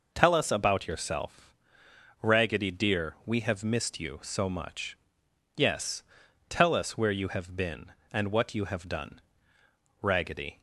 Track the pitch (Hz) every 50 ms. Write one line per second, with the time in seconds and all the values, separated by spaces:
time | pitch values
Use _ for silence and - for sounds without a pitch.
0 | _ _ _ - - 175 175 160 - - 117 104 104 104 98 95 - - 82 -
1 | - - 80 71 - - - - - - _ _ _ _ _ _ - - - -
2 | - - - _ - 110 110 113 113 104 110 98 104 95 92 92 110 104 98 87
3 | 80 78 - - - 110 113 117 110 123 110 98 - 110 113 117 - - - -
4 | 85 71 67 71 - - - - 98 95 92 85 73 - - - - - - _
5 | _ _ _ _ _ _ _ _ _ _ _ - 143 110 78 - - - - -
6 | _ _ - - - _ _ _ _ _ - - 175 170 147 101 87 - - -
7 | 113 107 101 98 98 92 - 98 90 90 92 87 92 85 73 60 - - - _
8 | _ _ - 107 104 101 101 110 120 - - 110 98 - - 87 - 87 87 78
9 | 71 - - - _ _ _ _ _ _ _ _ _ _ _ _ _ _ _ _
10 | - 101 92 90 82 78 76 - 73 73 - _